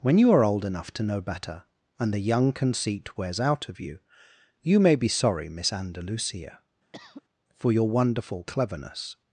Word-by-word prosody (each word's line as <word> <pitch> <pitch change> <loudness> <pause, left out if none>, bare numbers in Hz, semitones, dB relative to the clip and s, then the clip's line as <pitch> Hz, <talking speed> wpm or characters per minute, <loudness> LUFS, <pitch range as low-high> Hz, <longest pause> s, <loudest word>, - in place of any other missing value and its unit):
When 135 +8 +5
you 240 +2 +8
are 185 - +8
old 105 -1 +1
enough 90 -4 -6
to 115 - -5
know 105 -1 -2
better, - - -9 0.4
and 115 -3 0
the 105 - -2
young 115 +6 +2
conceit 110 -7 -3
wears 90 +2 -4
out 145 +4 0
of - - -13
you, - - -11 0.6
you 190 +6 +5
may 180 -6 +8
be 125 -4 0
sorry, 90 - +1
Miss 85 +4 -1
Andalusia, 95 0 -6 0.9
for 120 - -1
your 110 0 +3
wonderful 120 -6 -1
cleverness." 90 - -5
110 Hz, 165 wpm, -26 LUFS, 95-125 Hz, 0.9 s, you